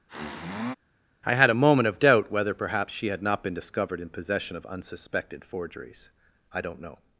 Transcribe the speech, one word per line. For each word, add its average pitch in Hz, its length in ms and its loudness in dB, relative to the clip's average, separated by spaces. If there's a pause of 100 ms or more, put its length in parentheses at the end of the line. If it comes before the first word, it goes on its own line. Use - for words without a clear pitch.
(1300)
I 117 80 2
had 131 140 6
a 113 60 4
moment 131 340 6
of 104 100 -2
doubt 123 320 6
whether 104 220 0
perhaps 98 400 -4
she - 140 -6
had 95 160 -4
not 104 200 0
been 92 120 -4
discovered 90 460 -4
in 85 100 -10
possession 95 460 -6
of 82 100 -12
unsuspected 90 800 -10
forgeries. - 680 -12 (420)
I 92 100 -6
don't 82 200 -10
know. 80 180 -16 (200)